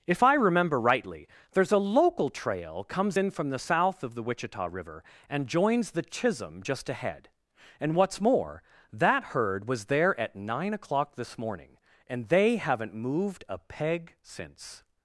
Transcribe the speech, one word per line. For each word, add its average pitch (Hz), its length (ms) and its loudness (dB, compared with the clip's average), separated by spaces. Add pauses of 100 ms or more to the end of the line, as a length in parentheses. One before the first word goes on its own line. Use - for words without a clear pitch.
If 175 160 4
I 262 100 8
remember 175 480 4
rightly, 98 460 2 (240)
there's 190 200 2
a 208 60 6
local 202 520 2
trail 90 540 -6
comes 190 360 0
in 196 140 2
from 151 180 -4
the 135 100 -2
south 175 460 0
of 117 100 -8
the 117 100 -6
Wichita 110 420 -4
River, 85 380 -10 (240)
and 143 200 -4
joins 208 440 2
the 170 100 -2
Chisholm 101 600 -4
just 131 280 -6
ahead. 92 400 -8 (500)
And 156 160 0
what's 190 260 2
more, 113 400 2 (300)
that 202 340 2
herd 104 420 0
was 120 180 -2
there 156 340 2
at 110 160 -4
nine 120 380 -4
o'clock 147 420 -4
this - 220 -10
morning, 95 400 -8 (300)
and 123 200 -6
they 202 300 4
haven't 113 360 -2
moved 147 560 -4
a 95 80 -8
peg 165 640 -6
since. - 640 -16 (180)